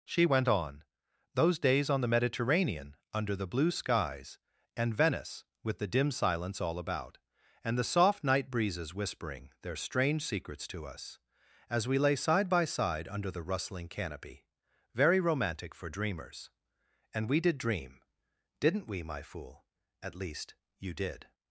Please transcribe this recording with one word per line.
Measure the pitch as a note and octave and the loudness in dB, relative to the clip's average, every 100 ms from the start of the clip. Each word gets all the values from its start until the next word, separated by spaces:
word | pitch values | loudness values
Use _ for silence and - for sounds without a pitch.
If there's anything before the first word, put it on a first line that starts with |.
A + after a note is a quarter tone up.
She | - - | -4 2
went | E3+ C3+ B2 | 6 6 6
on: | G2 D2+ C#2+ _ _ _ _ _ | 4 2 -6 _ _ _ _ _
"Those | B2 E3 E3 | 4 4 4
days | C3 C3+ C#3+ | 4 4 4
on | C#3 | 2
the | A#2+ | 4
Mediterranean, | A#2 A#2+ - A#2+ E3 E3 D#2 C#2+ - _ | 4 2 0 2 2 2 -2 -8 -16 _
under | G#2+ G#2 | -4 -2
the | G2 F#2+ | -2 0
blue | A#2+ E3 | 2 2
skies. | - - A#2 D#2+ C#2 C2+ - _ _ _ - | 0 2 2 2 -4 -12 -20 _ _ _ -2
And | A#2 | -2
Venice, | G#2+ D#3+ E2+ - - _ _ | 4 2 2 -6 -14 _ _
with | A2+ G#2 | -6 -4
the | G2+ | 0
dim | B2 C#3+ | 2 0
silence | - G2+ E2+ F2+ F#2+ | 2 0 2 -2 -4
all | F2 E2+ | -4 -4
about, | E2+ E2 B1+ - _ _ _ _ | -4 -6 -6 -16 _ _ _ _
and | A#2 A#2+ | -2 -2
the | A#2+ | 2
soft | F3 F#3 G3+ | 4 4 4
night | C#3 C3+ C3+ | 0 0 0
breezes | B2 G#2+ F2 D#2 | 0 0 -2 -6
whispering | F2+ G2+ - E2 C2+ C2 _ | -4 -6 -6 -8 -8 -14 _
their | F2+ | -8
strange | D#2+ - B2+ C3+ D3+ | -8 -4 0 0 0
secrets | - G2 - D2+ - | -2 -4 -4 -12 -10
to | F2 | -10
us | C#2+ B1+ - - _ _ _ _ _ | -10 -12 -16 -18 _ _ _ _ _
as | A#2 A2+ | -2 2
we | C3+ | 4
lay | C#3+ | 4
side | C#3+ - F3 G3 | 2 2 2 4
by | F3 | 2
side | E3 - G2 D#2 E2+ | 0 0 -2 -2 -4
under | G2+ G2 | -4 -4
the | F2+ | -4
rustling | E2 F#2+ - F#2 E2+ | -2 -4 -4 -8 -8
canopy | - F2 C#2+ C#2+ C2+ _ _ _ _ _ | -6 -6 -8 -12 -16 _ _ _ _ _
very | A2 D3+ F#3 | 2 4 4
romantic, | E3+ D3+ F#2+ D#2+ E2 | 2 2 0 -2 -10
for | - E2+ | -10 -10
dreamers | D2+ G#2+ E2+ B1+ - - _ _ _ _ _ _ | -4 -2 -4 -8 -14 -16 _ _ _ _ _ _
and | A2 A2 | -4 0
we | D3+ | 2
did | E3+ C#3+ | 2 0
dream | A#2 F#2+ C2 - _ _ _ _ _ _ | -2 -2 -4 -16 _ _ _ _ _ _
didn't | D#3 G3 D#3+ | 2 2 -4
we, | F#2+ | -6
My | D#2+ D2 | -6 -8
Fool? | C#2+ E2+ C2 C2 _ _ _ _ | -8 -12 -12 -16 _ _ _ _
at | G2 | -12
least, | F#2 F#2 D2 - - _ _ | -6 -8 -8 -12 -16 _ _
you | F#2 | -8
did." | E2 F#2+ C2+ - _ _ | -2 -4 -4 -16 _ _